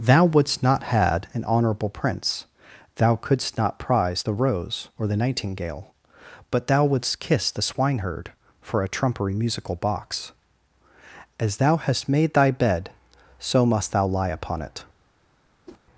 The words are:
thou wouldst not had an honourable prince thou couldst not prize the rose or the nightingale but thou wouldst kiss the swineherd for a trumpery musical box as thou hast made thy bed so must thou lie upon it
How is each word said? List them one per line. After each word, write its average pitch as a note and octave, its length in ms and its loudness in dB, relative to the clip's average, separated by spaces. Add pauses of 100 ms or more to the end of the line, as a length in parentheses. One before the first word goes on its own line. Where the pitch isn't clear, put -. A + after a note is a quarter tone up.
thou C#3 220 8
wouldst D3+ 380 2
not C3 180 4
had F#2+ 540 2
an A#2 100 -4
honourable A2+ 460 0
prince - 560 -4 (480)
thou A2+ 200 4
couldst - 400 -2
not G#2+ 220 0
prize F#2 460 0
the A2+ 120 -4
rose G2+ 540 -2 (100)
or G#2+ 120 -2
the G#2 80 0
nightingale F#2+ 760 -6 (580)
but B2 180 -2
thou C#3+ 160 4
wouldst C#3 340 -2
kiss - 320 -2
the - 100 -8
swineherd G2+ 720 -4 (300)
for - 200 -2
a F#2+ 60 0
trumpery G2+ 480 -2
musical A2 400 -4
box - 560 -6 (1040)
as G#2+ 200 -2
thou D#3 220 2
hast - 300 -4
made D#3 280 0
thy C#3 160 6
bed G2+ 400 0 (480)
so B2+ 260 2
must A2 260 2
thou G2 140 2
lie F#2+ 220 0
upon E2 340 -6
it - 220 -12 (1160)